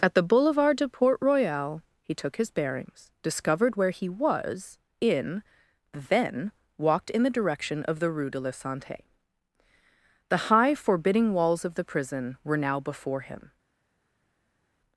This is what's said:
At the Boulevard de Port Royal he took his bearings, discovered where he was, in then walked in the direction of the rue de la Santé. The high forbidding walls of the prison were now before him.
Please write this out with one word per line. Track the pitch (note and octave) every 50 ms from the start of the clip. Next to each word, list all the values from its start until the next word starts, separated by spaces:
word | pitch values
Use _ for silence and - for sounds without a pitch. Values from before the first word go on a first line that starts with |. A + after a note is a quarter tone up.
| -
At | F3+ _
the | F#3 F3
Boulevard | F3 A3+ B3+ C#4+ D#4 D4 D4 C#4+ D4 D4
de | - D4 B3+
Port | - - B3+ B3+ B3+ -
Royal | B3+ C4+ C#4+ C#4 B3 E3+ D3 C#3+ C#3+ C#3+ D#3 D#3+ - _ _ _
he | _ - D#3+
took | - - C#3+ -
his | - A3+ -
bearings, | _ E3+ D3 C3+ C3 B2+ - - _ - - _ _ _
discovered | - D#3+ - - - D#3+ D#3 E3 A3+ B3+ A3
where | G3+ F#3+ F#3
he | F3 - F#3+
was, | F3+ F3+ G#3 C#4+ D4+ G3+ - - - - F#3 - - - _ _ _ _ _
in | A#3 A#3 F3 C#3 A2+ C3+ E3 G#3+ - _ _ _ _ _ _ _ _ _
then | - D3+ C3+ - F#3 A#3+ A#3 - - B2 E3 G#3+ _ _ _ _ _
walked | - D3+ D#3 D#3 D3 _ -
in | - A3+ A#3+
the | C4+
direction | A#3+ B3 G#3+ E3+ D3 - - - D3+ D3+ -
of | - D#3+ D#3
the | E3+ E3+
rue | D#3+ D3+ C#3+ C3+
de | C3 C3+
la | C3 C3
Santé. | B2+ - - C3+ C3+ C3 - - - - _ _ _ _ _ _ _ _ _ _ _ _ _ _ _ _ _ _ _ _ _ _ _ _ _ _
The | F#3 E3+ -
high | - A3 A3 A#3+ C#4 D4+
forbidding | - - - G3 E3+ D3+ F#3+ G3 A3+ A#3 A3 G3
walls | F3 E3 E3 E3+ E3+ -
of | F3 E3
the | - F3
prison | - - D#3 C3+ - C#3+ C3+ B2+ B2 C3 _ _
were | D3 D3+
now | D3+ D3 C#3 C#3 C#3+
before | C#3 D3+ C#3 - - C3+ C3+ C3+
him. | C3 - C3+ - - - _ _ _ _ _ _ _ _ _ _ _ _ _ _ _ _ _ _ _ _ _ _ _ _ _ _ _ _ _